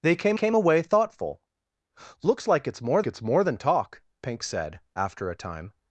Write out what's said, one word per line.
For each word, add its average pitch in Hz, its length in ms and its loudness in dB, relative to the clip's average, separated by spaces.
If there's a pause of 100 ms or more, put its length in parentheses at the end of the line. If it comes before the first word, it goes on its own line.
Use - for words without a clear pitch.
They 165 120 4
came 208 240 0
came 220 240 2
away 170 260 6
thoughtful. 165 640 -2 (800)
"Looks - 260 0
like 160 180 2
it's - 140 -6
more 131 260 0
it's - 140 -6
more 127 240 2
than 143 160 -2
talk," 139 420 -2 (220)
Pink 120 180 -6
said, 85 380 -6 (160)
after 98 340 -4
a 85 60 -6
time. 87 360 -12 (200)